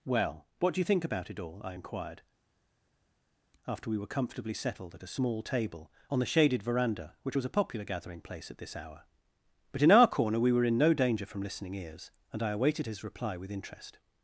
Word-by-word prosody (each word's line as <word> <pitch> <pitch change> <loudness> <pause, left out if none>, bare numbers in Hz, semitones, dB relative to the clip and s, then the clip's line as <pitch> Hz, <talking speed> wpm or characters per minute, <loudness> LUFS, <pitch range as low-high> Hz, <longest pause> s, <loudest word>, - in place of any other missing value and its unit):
"Well, 75 0 -1
what 180 0 +2
do 185 - 0
you - - 0
think 185 -2 +3
about 165 - -4
it - - -10
all?" 85 +2 -10
I 95 -1 -8
inquired, 90 -1 -9 1.5
after - - -5
we 110 - 0
were 100 - -7
comfortably 125 -4 -4
settled 90 -4 -6
at - - -17
a 90 - -9
small 120 -4 -1
table 110 - -4 0.2
on 135 - +1
the 125 - +1
shaded 145 -9 +4
veranda, 120 -8 -1
which 135 +1 -2
was 135 - +1
a 130 - -7
popular 120 - 0
gathering 85 -2 -7
place - - -11
at - - -14
this - - -10
hour. - - -12 0.7
But 135 - -3
in 165 +6 +10
our 240 +2 +11
corner 110 +1 +1
we 125 +1 +5
were 120 0 +4
in 115 -1 +3
no 155 +5 +6
danger 120 -8 +1
from 100 0 -7
listening 100 -1 -7
ears, 85 -5 -10 0.2
and 110 - -5
I 110 - 0
awaited 145 +8 +1
his 110 -1 -7
reply 95 -3 -5
with 95 +3 -9
interest. 100 - -11
110 Hz, 215 wpm, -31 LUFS, 95-135 Hz, 1.5 s, our